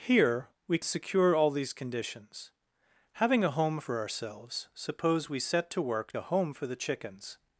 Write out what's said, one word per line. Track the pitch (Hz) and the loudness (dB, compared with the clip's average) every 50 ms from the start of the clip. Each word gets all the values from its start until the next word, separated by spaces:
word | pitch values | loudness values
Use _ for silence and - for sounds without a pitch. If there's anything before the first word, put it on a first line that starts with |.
| - | 4
Here | - 254 226 160 123 117 123 - - _ _ _ | 6 6 6 6 6 4 0 -4 -8 _ _ _
we | - 175 165 | -2 -2 -2
secure | - - - 160 - - - 190 185 180 165 | -2 -4 -6 -6 -6 0 2 4 4 6 6
all | 156 151 151 | 6 4 4
these | 139 143 139 120 | 2 0 -4 -6
conditions. | - - 135 123 117 120 110 - - 113 104 104 - - - - _ _ _ _ _ _ _ _ _ _ _ _ | -8 -8 -8 -6 -4 -4 -4 -6 -10 -12 -16 _ -18 -18 -18 -18 _ _ _ _ _ _ _ _ _ _ _ _
Having | _ - 220 240 262 233 | _ -2 2 2 4 4
a | 196 160 | 4 2
home | 127 156 160 156 156 156 | 2 2 0 0 0 -2
for | - - 120 113 | -4 -4 -2 -2
ourselves, | 107 104 - - 117 107 104 104 113 120 - - - _ _ | -2 -4 -6 -8 -8 -8 -10 -12 -14 -10 -10 -10 -10 _ _
suppose | - - - 143 - - 165 165 165 151 - | -8 -8 -8 -6 0 2 2 2 2 0 -2
we | 147 127 | -4 -4
set | - - - 170 170 _ | -2 0 0 0 0 _
to | - 185 | -4 -2
work | 151 123 113 110 110 - - | -2 0 0 -2 -2 -4 -6
a | 117 | -8
home | 92 - 170 190 185 151 135 | -2 0 0 0 2 0 -2
for | - 147 | -6 -6
the | 123 127 | -6 -6
chickens." | 127 - - 139 - - 104 95 98 - - - _ _ _ _ | -6 -4 -4 -4 -4 -6 -12 -12 -12 -16 -16 -16 _ _ _ _